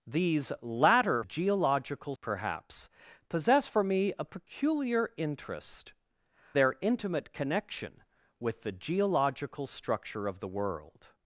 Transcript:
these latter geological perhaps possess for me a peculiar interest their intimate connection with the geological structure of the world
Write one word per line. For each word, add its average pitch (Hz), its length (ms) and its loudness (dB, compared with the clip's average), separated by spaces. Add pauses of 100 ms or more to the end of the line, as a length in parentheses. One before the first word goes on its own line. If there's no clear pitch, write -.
these 156 460 0 (100)
latter 139 600 4
geological 143 1000 0
perhaps 98 680 -6 (380)
possess 226 380 4
for - 180 2
me 190 360 2
a - 60 -6
peculiar 247 920 -2
interest - 760 -6 (600)
their 135 260 6
intimate 196 520 -2
connection 143 720 -4 (380)
with 117 220 -4
the 107 100 -4
geological 143 960 0
structure - 580 -4
of 92 140 -4
the 101 80 -6
world 92 640 -6 (160)